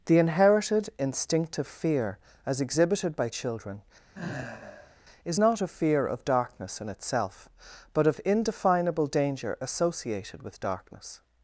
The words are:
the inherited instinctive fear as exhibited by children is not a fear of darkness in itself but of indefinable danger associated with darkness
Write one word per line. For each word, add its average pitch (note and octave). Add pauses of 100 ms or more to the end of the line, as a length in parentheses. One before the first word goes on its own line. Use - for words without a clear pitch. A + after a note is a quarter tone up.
the E3
inherited G3+
instinctive D#3
fear B2+ (280)
as C3+
exhibited E3+
by A#2+
children G#2+ (1400)
is E3+
not G#3+
a F#3+
fear D3+
of -
darkness B2
in G#2+
itself - (440)
but D3+
of D3+
indefinable F3+
danger C#3
associated B2+
with G#2
darkness - (240)